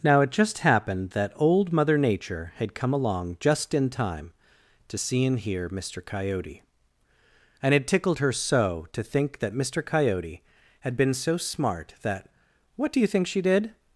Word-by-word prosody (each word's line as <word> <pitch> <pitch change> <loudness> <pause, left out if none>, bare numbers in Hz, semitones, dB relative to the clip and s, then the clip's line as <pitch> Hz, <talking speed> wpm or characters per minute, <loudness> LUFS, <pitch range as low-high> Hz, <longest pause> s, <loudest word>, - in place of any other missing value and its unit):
"Now 145 -2 +7
it 140 -1 +2
just 215 +4 +2
happened 95 -3 +2
that 100 0 -1
Old 175 +5 +4
Mother 155 -2 +4
Nature 95 - -1
had 110 -3 -5
come 130 0 -1
along 90 -10 -2
just 150 +1 +2
in 135 -3 +2
time 85 - -5 0.6
to - - -8
see 130 +1 +1
and 130 -1 +1
hear 95 -6 -4
Mister 95 -1 -8
Coyote, 95 0 -6 1.0
and 135 +1 +4
it 145 -2 +4
tickled 185 -4 +2
her 140 -2 +2
so 95 - +1
to 115 - -4
think 140 +1 -2
that 115 0 -3
Mister 135 +4 -1
Coyote 95 - -1 0.4
had 125 -2 -5
been 135 0 +3
so 165 +6 0
smart 150 - -3
that - - -4 0.5
what 295 +7 -2
do 270 - +3
you 210 - +5
think 195 -3 +1
she 195 - -1
did? 195 +4 +2
130 Hz, 175 wpm, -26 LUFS, 95-155 Hz, 1.0 s, Now